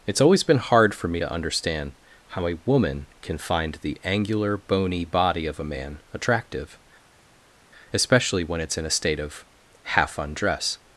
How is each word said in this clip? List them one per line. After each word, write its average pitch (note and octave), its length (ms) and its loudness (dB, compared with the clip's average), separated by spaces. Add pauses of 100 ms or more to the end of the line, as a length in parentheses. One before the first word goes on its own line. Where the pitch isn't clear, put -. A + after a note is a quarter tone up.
It's - 140 0
always F3 220 6
been D3+ 140 4
hard A2+ 380 4
for - 120 -6
me E2+ 140 -2
to D2 140 -2
understand D#2 600 -2 (360)
how F2+ 180 -4
a F2 180 -2
woman E2 420 2 (140)
can E2 160 -4
find D#2+ 440 -2
the D2+ 240 -4
angular, G#2 520 0
bony F#2+ 480 0
body F2 400 2
of D2+ 140 -4
a D2+ 60 -6
man D2 360 -8 (120)
attractive, - 680 -4 (1160)
especially G#2+ 500 2
when E2 180 -4
it's D#2+ 160 -4
in D#2+ 80 -4
a D#2 60 -4
state D#2 280 0
of D2+ 260 -10 (380)
half - 340 0
undress. D#2 640 -4 (180)